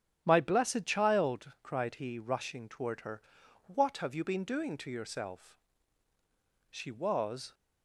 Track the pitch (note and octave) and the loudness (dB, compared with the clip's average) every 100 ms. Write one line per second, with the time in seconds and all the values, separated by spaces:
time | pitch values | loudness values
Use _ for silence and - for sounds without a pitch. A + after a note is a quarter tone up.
0 | _ _ - E3+ C#3 G3+ B3+ A#3 E3+ - | _ _ 6 6 6 2 2 -2 -2 2
1 | G#3+ G#3+ D3 B2 - - - C3+ A#2+ - | 4 4 2 0 -10 -20 -6 -2 -2 -4
2 | C3 A#2+ A2 B2+ - C3 A2+ - B2 A2+ | -8 -8 -2 -2 -2 -10 -14 -6 -4 -4
3 | G#2+ G#2+ _ - - - - F#3 C#4 - | -8 -10 _ -20 -20 -20 -6 2 2 2
4 | D3 D3 D#3+ F#3 F#3 C4+ D#4 D3 C#3+ A#2+ | -4 -2 0 -2 -2 -4 -4 -6 -6 -6
5 | G#2+ - G2+ F2+ - - _ _ _ _ | -6 -6 -6 -8 -18 -20 _ _ _ _
6 | _ _ _ _ _ _ _ - C#3 A2+ | _ _ _ _ _ _ _ -10 -10 -2
7 | F#3 E3 G#2+ B2+ - _ _ _ | 2 2 2 -2 -10 _ _ _